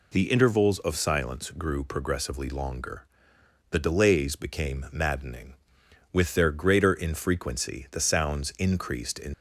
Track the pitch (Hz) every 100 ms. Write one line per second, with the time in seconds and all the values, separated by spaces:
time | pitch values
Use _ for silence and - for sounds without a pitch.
0 | _ 95 92 123 127 107 104 98 85 80
1 | - 76 62 65 - - 80 71 67 73
2 | 69 69 - 69 67 67 67 64 65 -
3 | _ _ _ _ _ _ _ 82 80 85
4 | 107 85 69 - 71 - 69 67 67 -
5 | 78 65 67 58 65 - _ _ _ -
6 | _ 90 87 - 82 73 92 101 98 -
7 | 82 78 - 87 - 60 - - - -
8 | - 87 76 73 69 - 95 92 - 62
9 | 60 - 71 71